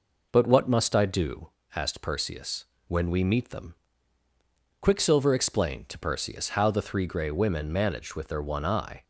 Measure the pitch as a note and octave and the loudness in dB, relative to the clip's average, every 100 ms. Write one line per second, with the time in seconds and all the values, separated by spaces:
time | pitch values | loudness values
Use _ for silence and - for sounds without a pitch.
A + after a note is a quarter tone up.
0 | _ _ _ B2 A#2 B2+ B2+ A#2 - G#2+ | _ _ _ 4 6 4 6 0 2 2
1 | G2+ F#2 D2+ A#1 D#2+ _ _ - C#2+ - | 2 0 -2 -4 -14 _ _ -6 -6 -6
2 | - D2 - - - - - _ _ E2+ | -6 -6 -6 -10 -10 -12 -14 _ _ -2
3 | E2+ F#2 F#2 A#2+ - - E2+ - _ _ | 0 2 2 0 -2 -12 -14 -18 _ _
4 | _ _ _ _ _ _ _ _ - G3 | _ _ _ _ _ _ _ _ 0 2
5 | - D3 C#3 B2+ - - E2+ C2 - - | 4 4 4 2 2 0 0 -4 -12 -8
6 | E2+ C2+ - - - - G#2+ G2+ - G2+ | -6 -4 -6 -8 -4 2 2 2 -2 -2
7 | F2+ F2 D#2 D#2 G#2+ D#2+ D#2 F2 G#2 C2+ | -2 -2 -2 0 0 0 -2 0 0 -2
8 | - D#2+ - D#2 D2 D2 D2+ G#2 D2+ - | -8 -10 -6 -6 -4 -4 -2 -2 -4 -14